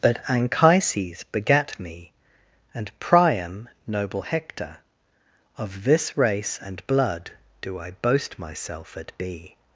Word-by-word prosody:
But 120 -1 +2
Anchises 125 - +3
begat 140 +7 +2
me, 85 -2 -13 0.6
and 105 -3 -7
Priam 115 - +3 0.2
noble 100 -2 -4
Hector. 160 -1 -6 0.8
Of 95 -3 -8
this 155 +5 +3
race 105 -2 +1
and 95 -1 -12
blood 125 -11 0 0.3
do 95 -1 -7
I 90 +1 -10
boast 120 +8 -1
myself 80 -3 -10
at - - -12
be. 90 -1 -9
105 Hz, 115 wpm, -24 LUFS, 90-135 Hz, 0.8 s, Anchises